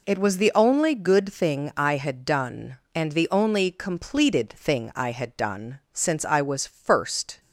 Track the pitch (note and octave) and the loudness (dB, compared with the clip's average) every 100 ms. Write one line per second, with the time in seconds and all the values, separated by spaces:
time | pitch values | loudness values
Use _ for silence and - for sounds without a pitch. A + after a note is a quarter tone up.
0 | - F#3+ G3+ F#3 G#3 G3+ A3+ C#4 D#4+ B3+ | -2 0 0 2 2 6 4 4 2 0
1 | F3 G3 G3+ - E3+ C#3 C#3+ - C#3+ C#3+ | 4 4 2 -2 -2 0 -4 -2 0 0
2 | C#3+ B2+ B2+ D3 B2 A2+ A#2 C3 _ E3 | -4 -6 -2 0 -2 -8 -12 -16 _ -4
3 | D#3+ D3+ E3 G3 A3 G#3 F#3 - G3+ F3 | -2 0 2 2 2 2 0 -2 -8 -6
4 | - C#4+ D4 D#3+ G#2+ - - C3+ A2+ - | -4 2 4 2 -2 -4 -2 -2 -2 -6
5 | B2 A#2 A#2+ - G#2+ G2 A2 C3+ _ - | -6 -4 -8 -4 -6 -4 -12 -14 _ -4
6 | - D#3 - D3+ C#3+ C3+ - _ - D#3 | -4 -2 0 0 0 -4 -6 _ 2 2
7 | E2+ - - - _ | 2 -6 -8 -14 _